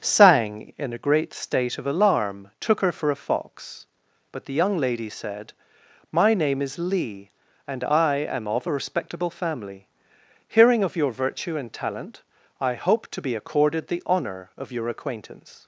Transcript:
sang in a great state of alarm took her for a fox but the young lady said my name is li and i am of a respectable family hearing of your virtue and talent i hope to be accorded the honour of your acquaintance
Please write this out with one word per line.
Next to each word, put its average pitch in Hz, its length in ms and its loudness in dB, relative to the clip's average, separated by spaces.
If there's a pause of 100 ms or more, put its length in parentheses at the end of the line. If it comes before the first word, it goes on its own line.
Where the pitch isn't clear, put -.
sang 110 760 6
in 127 140 -4
a 120 40 -8
great 151 340 0
state - 460 -4
of 127 80 -12
alarm 127 640 0 (120)
took - 220 0
her 185 100 2
for 151 200 -2
a 139 40 -2
fox - 720 -6 (460)
but 131 140 -10
the 135 80 -10
young 180 260 2
lady 120 300 -2
said 104 440 -10 (600)
my 202 220 4
name 143 260 0
is 135 180 -4
li 143 540 -4 (340)
and 135 160 -6
i 151 360 2 (100)
am 113 180 -4
of 107 180 -2
a 175 60 -2
respectable 165 580 -4
family 107 580 -6 (600)
hearing 226 380 6
of 160 100 -4
your 147 160 2
virtue 131 460 -4
and 123 160 -8
talent 123 500 -6 (380)
i 127 140 0
hope 185 340 0
to - 120 -10
be 127 140 -2
accorded 151 540 0
the 175 180 -2
honour 104 500 -2
of 123 140 -10
your 117 160 -4
acquaintance - 680 -8 (100)